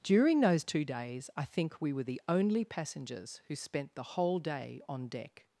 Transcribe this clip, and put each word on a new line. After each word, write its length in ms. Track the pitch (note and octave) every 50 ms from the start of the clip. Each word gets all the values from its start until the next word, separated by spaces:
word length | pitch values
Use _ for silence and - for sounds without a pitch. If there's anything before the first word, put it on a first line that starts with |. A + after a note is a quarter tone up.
| -
During 360 | - F#3+ G#3+ C4 D#4+ E4 D4+
those 240 | C4 F#3+ F3 D#3+ -
two 200 | - - D#3 D3+
days 460 | C3+ B2+ A#2+ A#2+ A#2+ B2 B2+ B2+ - _
I 80 | - C#3
think 340 | - - - E3 D#3+ - -
we 140 | E3 D3 C#3
were 100 | C3+ B2+
the 160 | B2 B2 - _
only 380 | - E3+ F#3 G3 G#3 G#3+ A3+ A3
passengers 760 | _ - - D#3 - - D3 C3+ B2+ B2 G2+ F2+ - - - _
who 80 | _ D3+
spent 380 | - - - - C#3+ C#3 - _
the 240 | C3+ B2 - -
whole 220 | F3+ F3 F3 F3+ F3+
day 420 | D3+ D#3+ D3 C3+ A#2+ A#2+ A#2+ B2 - -
on 200 | C#3 B2+ B2+ A#2+
deck. 380 | C#3 A#2+ A2+ - _ - _ _ _ _